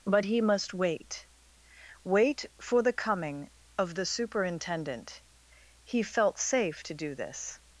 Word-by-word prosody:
But 200 +1 +5
he 225 +4 +2
must 205 -2 +2
wait 175 - -2 0.8
wait 225 +9 +4
for 245 0 +3
the 250 0 +4
coming 160 -11 -2 0.3
of 185 -4 0
the 190 0 -2
superintendent. 170 - -3 0.6
He 240 -2 0
felt 215 +1 +2
safe 215 -13 +1
to 165 - -8
do 150 -2 -6
this. 130 - -7
195 Hz, 130 wpm, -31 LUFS, 165-220 Hz, 0.8 s, But